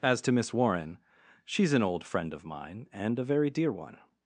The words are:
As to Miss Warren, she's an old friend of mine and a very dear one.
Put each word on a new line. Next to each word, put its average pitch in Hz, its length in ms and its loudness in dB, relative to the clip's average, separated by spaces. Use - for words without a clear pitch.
As 127 180 4
to 135 100 2
Miss 120 200 2
Warren, 90 460 0
she's 175 280 2
an 123 100 6
old 87 200 0
friend 82 300 -2
of 76 100 -12
mine 78 480 -12
and 107 280 -4
a 131 40 -4
very 143 280 0
dear 156 200 0
one. 85 280 -12